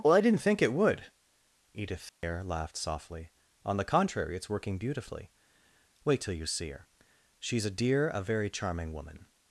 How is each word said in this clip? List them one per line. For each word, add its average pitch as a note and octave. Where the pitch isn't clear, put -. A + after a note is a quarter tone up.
Well, D#3
I G3
didn't G#3+
think G3+
it A#2+
would!" F#3
Edith G2+
Thayer E2+
laughed E2
softly. D#2+
"On G2+
the G2+
contrary, D3
it's -
working G2+
beautifully. -
Wait C#3+
till G2
you D#2+
see D#2+
her. C2+
She's A2+
a G#2
dear B2+
a G2+
very G#2+
charming E2+
woman. D2+